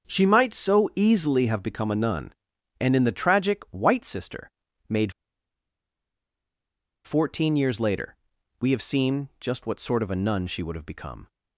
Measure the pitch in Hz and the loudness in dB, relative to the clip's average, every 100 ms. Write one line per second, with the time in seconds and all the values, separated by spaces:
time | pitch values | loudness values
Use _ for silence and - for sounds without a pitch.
0 | _ - 190 214 262 - - 208 214 - | _ 2 4 6 4 0 2 4 2 2
1 | 208 220 151 131 120 110 101 - 107 104 | 4 4 2 2 2 0 -4 -4 -2 0
2 | 113 82 60 _ _ _ _ _ 127 131 | 0 -2 -8 _ _ _ _ _ 2 4
3 | 120 - 175 202 190 202 - 92 127 247 | 4 2 2 2 2 -4 -8 0 0 0
4 | - 92 - - - _ _ _ _ 110 | -4 -8 -8 -14 -16 _ _ _ _ -2
5 | 107 - _ _ _ _ _ _ _ _ | -2 -4 _ _ _ _ _ _ _ _
6 | _ _ _ _ _ _ _ _ _ _ | _ _ _ _ _ _ _ _ _ _
7 | - 151 156 - 156 151 135 110 110 95 | -4 -2 0 0 0 2 0 0 -2 -2
8 | - _ _ _ _ _ 127 127 - 139 | -6 _ _ _ _ _ -2 0 0 0
9 | 131 139 139 _ - 123 - 104 - 120 | 0 -2 -6 _ -6 -6 -6 -8 -2 -2
10 | 98 95 101 101 90 - 82 82 76 - | -2 -2 0 -2 -4 -6 -6 -8 -12 -12
11 | 76 55 - _ _ | -12 -14 -18 _ _